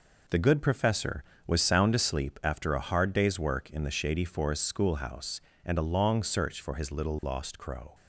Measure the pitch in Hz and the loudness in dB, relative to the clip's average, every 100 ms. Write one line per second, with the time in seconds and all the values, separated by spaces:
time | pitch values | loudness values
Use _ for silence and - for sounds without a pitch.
0 | _ _ _ 87 123 147 143 127 117 107 | _ _ _ 2 4 4 2 2 0 0
1 | - 71 - - - 85 - 90 104 117 | -4 -6 -12 -16 0 2 4 6 6 4
2 | - 76 69 - 78 76 82 69 - 87 | 0 0 -2 -2 -4 -2 -2 -2 0 0
3 | 95 98 101 90 76 65 - 78 71 - | 2 2 0 0 -2 -2 -4 -4 -4 -2
4 | 76 78 87 - 76 76 - - 98 73 | -2 0 -2 -2 -2 -2 -4 0 0 0
5 | 64 60 - - - _ - 85 80 87 | -6 -8 -10 -12 -14 _ -2 0 2 2
6 | 104 113 104 - 76 - - 67 73 73 | 2 2 0 -2 -2 -4 -8 -6 -4 -4
7 | 78 78 69 65 - - - 65 - - | -2 -2 -4 -6 -8 -12 -10 -10 -12 -20